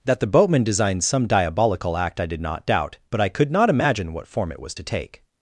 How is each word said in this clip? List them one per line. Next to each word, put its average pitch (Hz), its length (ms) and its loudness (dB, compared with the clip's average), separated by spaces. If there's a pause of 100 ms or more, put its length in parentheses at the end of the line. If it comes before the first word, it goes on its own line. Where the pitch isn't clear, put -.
That 127 140 2
the 117 80 -2
boatman 151 360 4
designed 101 400 0
some 131 240 0
diabolical 92 680 0
act 87 240 -4
I 87 60 -2
did 82 160 -8
not 80 260 -6
doubt, 82 320 -2 (120)
but 110 100 -4
I 101 80 2
could 143 220 0
not 208 180 4
imagine 120 440 0
what 80 140 -10
form 92 240 -4
it 65 100 -12
was - 140 -14
to 78 100 -12
take. - 380 -8 (200)